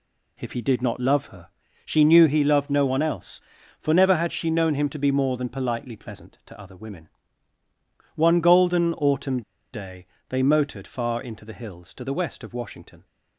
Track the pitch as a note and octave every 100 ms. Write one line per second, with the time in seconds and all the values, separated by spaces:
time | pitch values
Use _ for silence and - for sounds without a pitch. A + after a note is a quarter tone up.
0 | _ _ _ _ A#2+ B2+ A#2 A#2+ B2 -
1 | B2+ C#3+ - F2+ E2+ _ _ _ - D#3
2 | D3+ E3 D#3+ D3+ C#3+ D3 C#3+ C#3+ C#3 C3
3 | D#3 G2+ - - _ _ - _ - E3
4 | F#3 E3 E3+ - E3 E3 E3 C#3+ D3 C#3+
5 | C#3 C#3 C3+ B2 B2 C3+ B2+ A#2 B2+ A2
6 | - G2+ F2 _ - - F#2 F#2 A2 F2+
7 | D#2+ _ _ _ _ _ _ _ _ _
8 | _ - E3 F3 E3+ F3+ F3+ F3 E3+ -
9 | C#3+ C#3 C#3 B2+ A2 _ _ A2 F#2+ F#2
10 | - _ _ C3 C3 D3+ D3 G#2 F#2 -
11 | A#2+ A#2 A#2+ A2 A2 F#2+ A2+ F2 F2 -
12 | B2 C#3 E3 - G#2 A#2+ A#2 F2+ - F2
13 | _ _ _